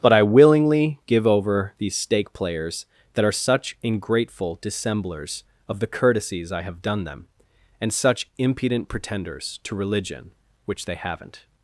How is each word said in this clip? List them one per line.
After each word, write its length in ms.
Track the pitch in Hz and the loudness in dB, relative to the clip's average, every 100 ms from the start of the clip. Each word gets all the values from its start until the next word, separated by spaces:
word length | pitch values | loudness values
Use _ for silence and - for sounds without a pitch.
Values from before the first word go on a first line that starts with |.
But 100 | 120 | 8
I 120 | 107 | 6
willingly 760 | 104 120 151 151 151 151 156 143 | 8 8 8 8 4 2 0 -2
give 220 | - 113 110 | 0 2 4
over 460 | 104 101 101 98 _ | 2 2 -2 -2 _
these 180 | 104 - | -6 -4
stake 360 | - 107 101 | -2 -2 -2
players 540 | - 92 82 82 - - _ _ | -6 -6 -4 -6 -8 -14 _ _
that 120 | - 104 | 0 0
are 60 | |
such 440 | - - 131 - - | 0 0 0 -2 -8
ingrateful 760 | 120 107 - 113 117 - 90 82 | -4 -4 0 0 0 -4 -6 -6
dissemblers 800 | 104 - 117 107 92 80 73 - _ _ - | -8 -6 -4 -4 -4 -10 -10 -12 _ _ -12
of 120 | 104 | -6
the 80 | 139 | -6
courtesies 640 | - 127 113 - 90 85 | 2 2 2 -2 -8 -6
I 100 | 90 | -8
have 200 | 87 87 | -8 -8
done 220 | 104 104 | -4 -4
them 240 | 82 71 - _ _ _ _ _ | -4 -10 -18 _ _ _ _ _
and 100 | 110 | -6
such 340 | - 135 120 - - | 0 0 0 -6 -2
impudent 500 | 127 131 127 120 - | -2 0 -2 -2 -4
pretenders 720 | 107 - 101 85 65 - - | -8 -6 -6 -6 -8 -12 -12
to 120 | - 101 | -8 -4
religion 560 | 98 104 92 71 - _ _ _ - | 0 -2 -2 -12 -14 _ _ _ -8
which 200 | 98 - | -8 -6
they 100 | 85 | -6
haven't. 500 | 92 82 - - _ _ | -6 -8 -12 -20 _ _